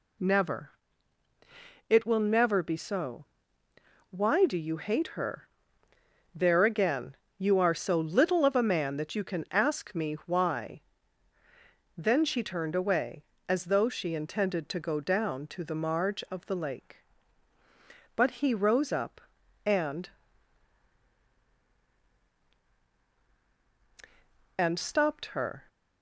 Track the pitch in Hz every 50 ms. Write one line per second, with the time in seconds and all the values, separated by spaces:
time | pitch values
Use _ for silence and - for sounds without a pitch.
0 | _ _ _ _ 185 185 196 202 185 160 123 - 147 - _ _ _ _ _ _
1 | _ _ _ _ _ _ _ _ - - - - - - - - _ _ 214 226
2 | - 220 226 220 214 208 214 226 240 226 208 190 165 - 160 160 - - 208 185
3 | 160 127 117 135 - _ _ _ _ _ _ _ _ _ _ - _ _ _ _
4 | _ _ - 180 202 214 269 370 403 285 190 170 156 156 160 156 - - 214 294
5 | 330 - - 175 131 107 - - - _ _ _ _ _ _ _ _ _ _ _
6 | _ _ _ _ _ _ _ 156 180 180 170 170 196 226 214 214 196 175 143 127
7 | 123 139 135 _ _ _ _ _ 190 202 196 185 185 170 165 - - - 175 165
8 | 160 156 165 226 311 - 359 349 294 277 262 254 233 220 185 160 143 139 139 143
9 | 156 - - 214 190 - 196 165 - - - 196 233 285 294 - - - - 170
10 | 160 151 151 151 - - 175 180 185 175 147 120 110 - - 147 _ _ _ _
11 | _ _ _ _ _ _ _ _ _ _ _ - - - _ _ _ _ _ -
12 | 151 214 240 302 320 - - 247 214 - 180 175 160 156 160 180 185 202 190 156
13 | 123 117 - 151 _ _ _ _ _ - 185 180 - 170 196 202 214 247 - -
14 | - 170 165 156 151 - - 220 196 190 175 170 156 _ - 175 151 170 156 151
15 | 147 - 185 208 226 185 135 131 147 151 - - 165 147 160 156 160 160 160 165
16 | 180 196 202 - - _ 190 175 - - 196 180 160 143 127 - _ _ - _
17 | _ _ _ _ _ _ _ _ _ _ _ _ _ _ _ _ - - - -
18 | - _ _ - 240 254 - - 294 277 233 196 196 208 226 269 302 - 180 139
19 | 117 - _ - - _ _ _ _ _ _ _ _ 208 208 185 160 143 139 165
20 | 180 - _ _ _ _ _ _ _ _ _ _ _ _ _ _ _ _ _ _
21 | _ _ _ _ _ _ _ _ _ _ _ _ _ _ _ _ _ _ _ _
22 | _ _ _ _ _ _ _ _ _ _ _ _ _ _ _ _ _ _ _ _
23 | _ _ _ _ _ _ _ _ _ _ _ _ _ _ _ _ _ _ _ -
24 | - _ - - _ _ _ _ _ _ _ - 180 165 170 175 - - - 302
25 | 294 302 302 - - - - 151 123 104 - 139 - _ _ _ _ _ _ _